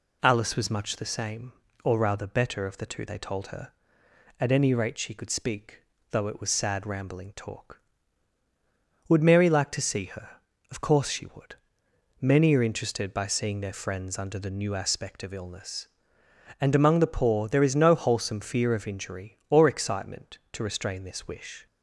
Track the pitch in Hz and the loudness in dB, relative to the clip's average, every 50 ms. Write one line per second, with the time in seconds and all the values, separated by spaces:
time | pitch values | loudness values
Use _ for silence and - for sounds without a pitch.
0 | _ _ _ _ - 131 127 117 110 - - 123 110 - 110 104 98 - - - | _ _ _ _ 4 4 4 4 2 -2 -4 -4 -4 -2 -4 -6 -6 -8 -10 -10
1 | 113 - - - 113 107 107 113 123 127 _ _ _ _ _ _ _ 139 117 110 | -8 -8 -6 -6 -6 -8 -8 -10 -14 -16 _ _ _ _ _ _ _ 0 2 2
2 | 113 101 101 101 104 98 _ 127 123 - - 104 98 95 - - 110 - - - | 2 2 0 -2 -4 -2 _ 0 0 0 -2 -6 -6 -6 -6 -8 -10 -10 -8 -10
3 | - 101 101 - - - 98 95 98 - - - - - _ _ _ _ _ _ | -10 -10 -10 -12 -8 -6 -6 -6 -6 -8 -10 -12 -12 -14 _ _ _ _ _ _
4 | _ _ _ _ _ - _ _ 135 120 131 139 143 135 127 120 110 117 - - | _ _ _ _ _ -20 _ _ 0 2 4 4 6 4 4 2 0 -2 -4 -6
5 | - - 107 - 107 - - - _ 127 110 104 _ - - _ _ _ _ _ | -10 -10 -10 -12 -8 -6 -6 -4 _ -4 -6 -6 _ -20 -20 _ _ _ _ _
6 | _ _ - 113 101 104 - - 107 - - - - 104 101 98 98 104 101 98 | _ _ -2 -2 -2 -2 -6 -6 -4 -4 -2 -2 0 -2 -2 -2 -4 -6 -6 -6
7 | 98 92 92 92 92 98 - - - 104 - - _ _ - _ _ _ _ _ | -8 -10 -10 -12 -12 -14 -16 -14 -12 -12 -12 -14 _ _ -20 _ _ _ _ _
8 | _ _ _ _ _ _ _ _ _ _ _ _ _ _ _ _ _ _ _ _ | _ _ _ _ _ _ _ _ _ _ _ _ _ _ _ _ _ _ _ _
9 | _ _ 165 156 156 165 165 175 180 175 156 147 139 - - - - - - 107 | _ _ 4 6 8 8 8 8 6 6 4 2 2 0 -4 -4 -4 -4 -4 -4
10 | 95 92 - - - - - _ _ _ _ _ _ _ - - - - 151 147 | -6 -6 -12 -16 -16 -16 -20 _ _ _ _ _ _ _ -14 -8 2 2 4 4
11 | 135 - - - - - - - - _ - _ _ _ _ _ _ _ _ _ | 4 -2 -6 -8 -8 -12 -16 -20 -20 _ -20 _ _ _ _ _ _ _ _ _
12 | _ _ _ _ - 127 139 151 160 160 147 127 120 113 113 - - - - - | _ _ _ _ 2 4 6 6 6 6 6 4 4 2 0 -4 -6 -6 -4 -6
13 | 107 95 - 104 98 98 - - - 107 101 101 101 95 95 - - 107 95 95 | -6 -4 -4 -6 -4 -4 -4 -4 -2 -4 -4 -4 -6 -8 -8 -6 -6 -4 -4 -4
14 | 92 92 90 - 98 95 98 98 98 98 95 98 101 104 101 95 92 - - - | -6 -8 -8 -8 -8 -8 -8 -6 -6 -6 -4 -4 -4 -4 -4 -4 -2 -4 -4 -4
15 | 101 95 _ - - 92 98 95 90 90 90 85 - - - - - _ _ _ | -6 -14 _ -12 -12 -10 -10 -10 -10 -12 -14 -16 -14 -12 -12 -12 -14 _ _ _
16 | _ _ _ _ _ _ _ _ _ - - _ 135 139 139 143 147 151 160 170 | _ _ _ _ _ _ _ _ _ -20 -6 _ 0 2 4 6 6 6 6 6
17 | 165 160 - - 131 117 110 107 107 107 - 139 143 135 131 147 160 165 170 156 | 4 2 2 0 2 2 2 2 0 0 2 2 2 4 4 6 6 6 6 6
18 | - 127 120 110 - - 107 104 - - - 123 120 120 117 104 - 107 101 98 | 4 2 2 2 0 -6 -8 -8 -8 -4 -2 0 0 0 0 -2 -4 -8 -8 -8
19 | - - 98 90 98 110 _ _ _ _ 147 156 160 139 - - - - 107 98 | -10 -12 -12 -14 -14 -16 _ _ _ _ 6 6 6 6 4 0 -4 -4 -4 -4
20 | - 101 98 98 - _ - _ _ _ - - 113 101 - - - 104 95 95 | -6 -10 -14 -16 -16 _ -20 _ _ _ -8 -6 -6 -6 -4 -4 -6 -6 -6 -6
21 | 95 90 - - - - 76 - - - - - - _ _ _ | -10 -12 -12 -12 -12 -12 -14 -12 -14 -16 -16 -18 -20 _ _ _